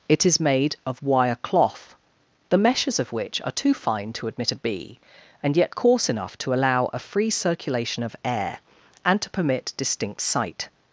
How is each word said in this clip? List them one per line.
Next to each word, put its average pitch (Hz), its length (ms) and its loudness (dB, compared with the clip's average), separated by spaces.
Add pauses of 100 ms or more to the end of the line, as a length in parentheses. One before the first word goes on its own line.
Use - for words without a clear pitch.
It 156 160 4
is 175 140 4
made 143 360 2 (100)
of 127 180 -6
wire 127 380 2
cloth, - 540 0 (540)
the 185 80 4
meshes 233 420 2
of 123 140 -4
which 110 300 -4
are 135 80 -4
too - 220 -2
fine 107 400 -2
to - 140 -8
admit 117 240 -4
a 123 40 -6
bee, 104 440 -6 (440)
and 143 120 0
yet 175 200 2
coarse 247 340 4
enough 107 300 -4
to 131 140 -2
allow 127 400 2
a 127 60 -6
free 214 300 -2
circulation 127 760 -2
of 117 120 -6 (100)
air, 110 340 -2 (460)
and 190 160 2
to - 80 -10
permit 139 480 0
distinct - 440 -4
sight. - 480 -4 (240)